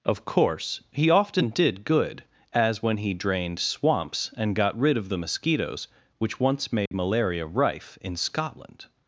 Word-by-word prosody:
Of - - -1
course, - - +1
he 155 +3 +3
often 195 - +4
did 110 - +1
good, 155 0 +1 0.3
as 115 -2 +2
when 110 -1 +1
he 105 -1 -2
drained 90 -2 -2
swamps - - 0
and 105 -2 -1
got 105 0 +1
rid 145 +3 +3
of 100 -4 -5
the 95 - -2
mosquitoes 145 - -2 0.3
which 110 -1 -3
once 135 +1 0
made 100 -3 -1
malaria 95 -2 0
rife 80 - -1
in 90 -1 -7
Scotland. 155 - -5
110 Hz, 160 wpm, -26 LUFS, 95-140 Hz, 0.3 s, often